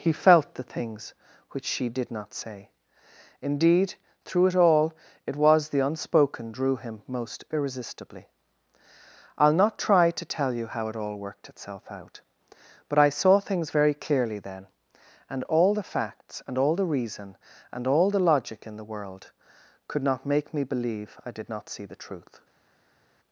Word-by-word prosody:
He 165 - +2
felt 170 -2 +6
the 130 - -7
things 115 -2 -8 0.4
which - - -7
she 125 - -1
did 125 +1 -4
not 105 -2 -9
say; 100 -3 -10 0.7
indeed 165 +6 +3 0.3
through 180 0 +3
it 185 - -2
all 160 -3 +5 0.3
it - - -4
was 155 +1 +4
the 140 -3 +1
unspoken 140 -5 0
drew 130 +3 -1
him 110 -4 -11
most 125 -2 -7
irresistibly. 135 -6 -6 1.1
"I'll 150 0 +6
not 200 +6 +3
try 180 -5 +5
to 170 - -6
tell 135 -4 -2
you 115 -1 -4
how 115 -1 -5
it 110 - -7
all 105 -1 -5
worked 100 -1 -12
itself - - -13
out, - - -14 0.7
but 145 - -3
I 145 0 +8
saw 190 +7 +5
things 185 -6 -3
very 150 -1 +3
clearly 130 -8 -2
then, 95 -1 -12 0.6
and 130 -1 -5
all 175 +5 +3
the 210 -3 -6
facts - - -6
and 130 - -6
all 150 +6 +2
the 185 -5 -1
reason 105 -7 -5 0.3
and 125 +1 -8
all 160 +9 +4
the 200 -2 +1
logic 135 -10 +1
in 110 -1 -11
the 110 0 -13
world 100 -3 -11 0.6
could 150 -2 -3
not 130 -1 -1
make 145 +2 -1
me 145 -2 -1
believe 120 -5 -5
I 120 - -7
did 110 0 -11
not 105 -2 -8
see 100 - -9
the 100 - -15
truth. - - -14
135 Hz, 170 wpm, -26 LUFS, 115-155 Hz, 1.1 s, I